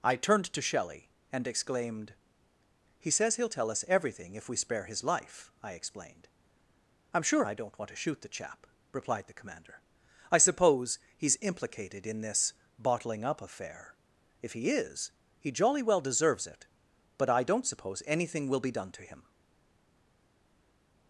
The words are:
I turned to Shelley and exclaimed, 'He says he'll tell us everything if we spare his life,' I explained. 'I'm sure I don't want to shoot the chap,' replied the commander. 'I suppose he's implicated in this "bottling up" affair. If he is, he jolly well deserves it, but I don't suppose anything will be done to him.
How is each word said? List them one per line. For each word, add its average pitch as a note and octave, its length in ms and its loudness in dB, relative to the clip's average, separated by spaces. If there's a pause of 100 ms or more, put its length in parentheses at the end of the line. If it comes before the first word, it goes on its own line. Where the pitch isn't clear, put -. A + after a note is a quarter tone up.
I B2+ 120 4
turned G3 300 4
to - 160 -6
Shelley F2+ 500 -2 (200)
and B2+ 140 -2
exclaimed, A#2 680 -4 (840)
'He - 140 -4
says A3 240 2
he'll A#3+ 140 -2
tell A#2 200 0
us A2 180 -4
everything B2+ 460 0
if G#2+ 160 -10
we B2 60 -4
spare G#2+ 300 -2
his G#2 180 -6
life,' - 480 -4 (100)
I G2+ 120 -10
explained. - 540 -12 (880)
'I'm E3+ 80 2
sure D4 240 4
I G#2 100 0
don't G#2+ 240 -10
want G#2 120 -8
to - 80 -14
shoot D3+ 240 -4
the - 80 -16
chap,' - 380 -12 (260)
replied A#2+ 340 -2
the - 60 -20
commander. E2+ 500 -18 (480)
'I E3+ 80 6
suppose D3+ 600 6 (180)
he's C#3+ 240 2
implicated A2 680 -6
in A2 140 -4
this G#2+ 320 -2 (260)
"bottling A#2 460 0
up" D3 160 -2
affair. - 560 -14 (440)
If A#2 120 -8
he B2 180 -2
is, - 400 -4 (300)
he D3 100 -4
jolly B3 320 4
well G#3 180 4
deserves C3 460 2
it, - 200 -18 (500)
but C3 120 4
I B2+ 140 6
don't G#3 240 2
suppose - 400 -6
anything D#3 420 0
will C3 120 2
be C3 100 0
done G2 220 -6
to - 100 -16
him. - 240 -18 (1800)